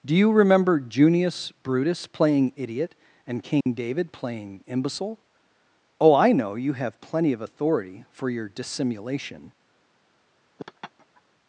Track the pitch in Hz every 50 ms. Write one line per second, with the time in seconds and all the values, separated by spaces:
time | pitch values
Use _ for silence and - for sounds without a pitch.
0 | - 123 160 180 208 220 220 214 202 190 190 190 185 185 175 147 131 117 104 123
1 | 147 160 170 175 180 180 - - - - _ _ _ 131 131 127 135 165 175 -
2 | - - - - 165 151 147 139 135 127 _ 143 131 117 113 127 160 175 _ _
3 | _ _ _ _ _ - 123 113 - - 156 143 - 131 120 117 120 117 131 165
4 | 180 160 - - - 120 117 110 104 101 98 92 _ - 127 127 131 143 - -
5 | 190 214 226 _ _ _ _ _ _ _ _ _ _ _ _ _ _ _ _ _
6 | 151 160 147 135 185 - 240 139 113 98 101 117 127 143 139 120 135 113 - _
7 | - - - 160 170 151 123 107 110 104 _ _ 147 156 160 123 95 92 92 104
8 | 123 _ _ - 135 127 120 117 110 101 _ - 127 - - - 139 123 117 104
9 | 101 123 139 139 - - - 73 71 120 _ _ _ _ _ _ _ _ _ _
10 | _ _ _ _ _ _ _ _ _ _ _ _ - - _ _ - - _ _
11 | _ _ _ _ _ _ _ _ _